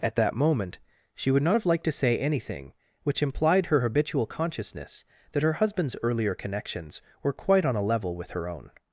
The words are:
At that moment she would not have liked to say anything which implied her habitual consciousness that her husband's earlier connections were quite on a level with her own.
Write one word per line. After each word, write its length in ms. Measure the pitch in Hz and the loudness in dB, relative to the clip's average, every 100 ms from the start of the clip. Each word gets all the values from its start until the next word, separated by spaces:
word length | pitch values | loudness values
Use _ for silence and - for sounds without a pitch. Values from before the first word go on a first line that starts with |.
At 140 | 110 | 0
that 180 | - 107 | 2 2
moment 460 | - 151 135 92 - _ _ _ | 2 2 2 -2 -8 _ _ _
she 160 | - 135 | -4 2
would 120 | 135 | 2
not 140 | 151 | 4
have 120 | 220 180 | 2 2
liked 180 | 165 | 2
to 80 | - | 0
say 260 | - 127 120 | 0 2 2
anything 540 | 147 147 - 76 67 _ _ _ | 0 -2 -4 -10 -10 _ _ _
which 200 | - - | -4 0
implied 440 | 139 - 156 190 175 | -2 2 2 2 4
her 140 | 143 | 2
habitual 460 | 120 123 151 147 113 | 4 0 0 -2 -2
consciousness 800 | - 165 - - - - - _ _ _ | -2 -4 -4 -8 -10 -12 -14 _ _ _
that 100 | 147 | 0
her 120 | 156 | 0
husband's 420 | 156 214 196 147 - | 2 0 0 -2 -2
earlier 320 | 117 117 107 | 0 2 0
connections 680 | 92 101 101 - 92 80 - _ _ | -2 -4 -6 -6 -8 -8 -14 _ _
were 100 | 139 | -4
quite 320 | 139 - 190 | -2 2 4
on 100 | 175 | 4
a 80 | 113 | 0
level 320 | 101 113 95 | 0 0 -2
with 160 | 87 85 | -6 -6
her 160 | 87 87 | -6 -6
own. 240 | 80 53 _ _ | -8 -12 _ _